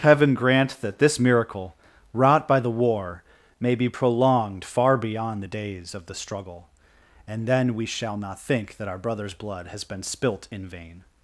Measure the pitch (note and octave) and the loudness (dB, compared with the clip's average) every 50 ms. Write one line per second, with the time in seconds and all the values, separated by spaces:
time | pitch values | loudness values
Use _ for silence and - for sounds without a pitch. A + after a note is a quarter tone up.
0 | - D3+ D3+ C#3+ D3 C#3+ C3 A2 A#2+ B2+ C3 C3+ C3+ C3 - - - G#2 F#2+ - | 8 8 8 8 8 4 4 4 4 4 4 4 2 0 -2 -8 -8 -8 0 2
1 | C#3+ D3+ D3 - B2 B2+ B2 A#2 A2 - - G2+ F#2+ F2+ - _ _ _ _ _ | 2 2 4 4 4 4 4 4 2 0 -8 -10 -10 -10 -14 _ _ _ _ _
2 | _ _ - A2+ C3 C3+ D3 D#3 D#3 - C3+ C3+ A#2+ B2 A2+ A2+ B2 A#2+ A2+ G#2 | _ _ 0 4 6 6 6 4 4 2 2 2 2 0 0 2 2 2 2 0
3 | F#2+ F2+ F2 F2 _ _ _ _ _ _ _ _ B2 B2 B2 A2+ B2 A#2+ - - | -4 -8 -12 -14 _ _ _ _ _ _ _ _ -2 0 0 0 0 -2 0 0
4 | C3+ B2 A#2+ A#2 B2+ C3 C3 B2 A2 G2+ G2 F#2+ - - - B2 B2 C3 C3+ A#2+ | 0 2 4 4 4 4 4 2 0 -2 -8 -12 -14 -4 -2 2 4 4 4 2
5 | A2 A2 G#2+ A2 A2+ A2+ A2 G#2 G2 F#2 G2 G#2+ G#2+ G#2 G2 F2+ F2 F2 - G2+ | 0 -6 -6 -6 -6 -6 -6 -8 -8 -8 -8 -8 -8 -8 -8 -10 -12 -14 -14 -14
6 | E2+ - G2 - - - G#2+ G2 G2+ F#2 F2 F2 F2 _ _ _ _ _ _ _ | -14 -12 -14 -12 -10 -10 -10 -10 -10 -12 -16 -18 -20 _ _ _ _ _ _ _
7 | _ _ _ _ - - A2 A2 A2+ A#2 C3 C3 B2+ B2 A2+ A2 A2+ - - - | _ _ _ _ -14 -10 -8 -6 0 0 2 2 2 0 0 -2 -6 -6 -6 -8
8 | A#2+ A2 G#2 G#2 G2+ G2 F#2+ - - - C#3+ A#2 G2+ - - - G#2+ G2 F#2 F#2+ | -6 -6 -6 -6 -8 -8 -10 -12 -4 -2 -2 -2 -2 -8 -12 -10 -8 -8 -8 -6
9 | F#2 A#2 A2+ G#2 G#2 G2+ F2+ _ G#2+ G#2 G2 F2+ F2 F2 - G#2 - - G#2 F#2+ | -6 -6 -6 -4 -8 -10 -10 _ -10 -10 -10 -10 -10 -12 -12 -14 -12 -12 -12 -10
10 | F#2 - - - - B2 G2+ F#2+ - - G#2+ G2+ F#2+ F#2 F2+ F2 E2+ E2 E2+ F2+ | -10 -12 -8 -2 -2 -2 -2 -4 -12 -14 -14 -14 -12 -14 -14 -16 -16 -18 -20 -20
11 | _ _ _ _ | _ _ _ _